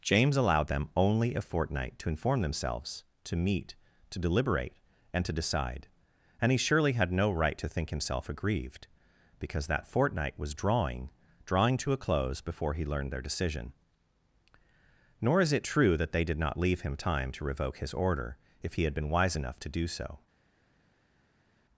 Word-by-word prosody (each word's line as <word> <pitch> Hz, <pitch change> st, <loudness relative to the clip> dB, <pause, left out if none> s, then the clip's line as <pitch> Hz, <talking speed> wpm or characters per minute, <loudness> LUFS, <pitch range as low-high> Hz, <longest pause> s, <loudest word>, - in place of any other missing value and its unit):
James 125 Hz, +9 st, +5 dB
allowed 85 Hz, -, +4 dB
them 75 Hz, +1 st, -2 dB
only 110 Hz, +6 st, +4 dB
a -, -, 0 dB
fortnight -, -, -4 dB
to -, -, -4 dB
inform 120 Hz, -, +1 dB
themselves, 65 Hz, -6 st, -3 dB, 0.2 s
to -, -, -5 dB
meet, 90 Hz, +1 st, -1 dB, 0.3 s
to -, -, -7 dB
deliberate, 85 Hz, -7 st, +1 dB, 0.4 s
and 90 Hz, +1 st, +1 dB
to -, -, -3 dB
decide; 70 Hz, -6 st, -2 dB, 0.5 s
and 115 Hz, -, +5 dB
he 130 Hz, -, +5 dB
surely 150 Hz, +3 st, +4 dB
had 90 Hz, -7 st, +2 dB
no 100 Hz, +3 st, +3 dB
right 80 Hz, -6 st, +1 dB
to -, -, -4 dB
think 80 Hz, 0 st, -4 dB
himself 75 Hz, 0 st, -2 dB
aggrieved 75 Hz, -3 st, -4 dB, 0.5 s
because 75 Hz, -3 st, -5 dB
that -, -, -1 dB
fortnight -, -, 0 dB
was 75 Hz, 0 st, -6 dB
drawing 65 Hz, +1 st, 0 dB, 0.3 s
drawing 115 Hz, +8 st, +4 dB
to 140 Hz, +2 st, -1 dB
a 135 Hz, -, +2 dB
close 65 Hz, -, -1 dB
before 80 Hz, -2 st, -4 dB
he 80 Hz, +1 st, -4 dB
learned 70 Hz, -2 st, -3 dB
their 65 Hz, -, -5 dB
decision. 75 Hz, +3 st, -3 dB, 1.5 s
Nor 160 Hz, -, +5 dB
is 165 Hz, -5 st, +4 dB
it 140 Hz, -, +2 dB
true 135 Hz, -, +5 dB
that 80 Hz, -1 st, -2 dB
they 85 Hz, -, +3 dB
did 80 Hz, -1 st, -2 dB
not 80 Hz, -3 st, -1 dB
leave 90 Hz, +1 st, +2 dB
him 70 Hz, -, -4 dB
time 70 Hz, -6 st, -2 dB
to -, -, -9 dB
revoke 70 Hz, -2 st, -4 dB
his -, -, -6 dB
order 90 Hz, -1 st, -1 dB, 0.2 s
if -, -, -7 dB
he -, -, +1 dB
had 75 Hz, -3 st, +1 dB
been 75 Hz, 0 st, -3 dB
wise 85 Hz, +1 st, +3 dB
enough 70 Hz, -5 st, -5 dB
to -, -, -9 dB
do 85 Hz, 0 st, -2 dB
so. 85 Hz, -, -7 dB
85 Hz, 175 wpm, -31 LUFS, 75-100 Hz, 1.5 s, James